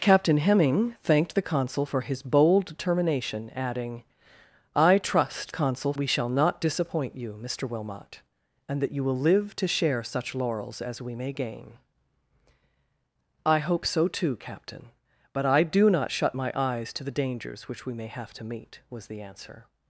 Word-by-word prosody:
Captain 190 -6 +6
Hemming 205 - +4
thanked 155 +1 +3
the 195 - +2
consul 140 -3 -1
for 135 -2 -2
his 135 0 -5
bold 155 +9 +5
determination, 155 -10 -2
adding, 120 -2 -5 0.7
"I 170 +6 +7
trust 200 - 0
consul 140 -2 -1
we 140 - -1
shall 120 -2 +1
not 145 +7 +2
disappoint 160 -3 -1
you, 120 -5 -8
Mister 125 +5 -6
Wilmot, 105 -4 -9 0.4
and 140 0 -4
that - - -1
you 140 -1 -3
will 135 -1 0
live 195 +8 +3
to 185 - -1
share 145 -9 +1
such 125 +3 -5
laurels 120 -3 -4
as 120 +1 -7
we 125 -1 -7
may 130 +3 -6
gain." 130 -5 -8 1.7
"I 155 0 +5
hope 170 +3 -1
so 165 +1 +2
too, 155 - -2
captain, - - -14 0.4
but 135 0 -2
I 140 +4 +5
do 200 +6 +5
not 170 -9 +1
shut - - +1
my 130 -1 -3
eyes 125 -4 -2
to 140 - -7
the 140 +1 -7
dangers 125 - -4
which - - -10
we 130 -2 -6
may 115 -1 -8
have 115 0 -11
to 115 - -12
meet," 115 0 -11
was 115 -4 -13
the 110 -1 -10
answer. 100 -2 -15
135 Hz, 170 wpm, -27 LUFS, 120-160 Hz, 1.7 s, I